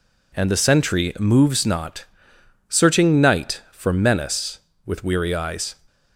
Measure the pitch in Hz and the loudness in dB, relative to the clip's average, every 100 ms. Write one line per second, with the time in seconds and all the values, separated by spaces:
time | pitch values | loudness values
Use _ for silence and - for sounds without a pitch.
0 | _ _ _ - 95 98 - 147 147 90 | _ _ _ -4 -2 0 2 2 0 -2
1 | 87 - 104 127 143 131 113 82 80 - | -2 -2 2 4 4 0 -2 -4 -6 -16
2 | - _ _ _ _ _ _ - 165 160 | -20 _ _ _ _ _ _ 2 2 4
3 | 170 151 139 95 - - _ _ 95 90 | 4 4 4 2 -4 -12 _ _ -2 2
4 | 113 98 71 - - - _ _ - 90 | 2 0 -4 -8 -8 -14 _ _ -10 -8
5 | 92 90 85 87 82 87 - - _ _ | -4 -2 -2 -4 -6 -8 -12 -12 _ _
6 | _ | _